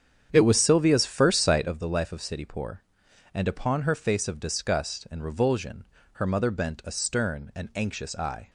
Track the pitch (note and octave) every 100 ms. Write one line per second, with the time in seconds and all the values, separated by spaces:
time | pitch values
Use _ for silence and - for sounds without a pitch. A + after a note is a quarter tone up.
0 | _ _ _ - A2+ A2 - D#3+ D#3 C3+
1 | - - D3 - - D#2 D#2+ D#2 E2+ E2+
2 | D#2+ E2 - D2+ C#2+ - A#1+ - _ _
3 | _ _ _ F#2+ F#2 - B2+ C#3 D3 D#3
4 | - G#2 - D#2 E2 - - E2+ - -
5 | - E2 D#2 D2+ B2+ A#2+ - - - _
6 | _ - F#2+ F#2+ A#2+ F#2+ E2 D#2+ - -
7 | - B2 G#2+ D2 C#2+ - F2+ - G#2+ -
8 | - D#2+ D#2 A#1 G#1+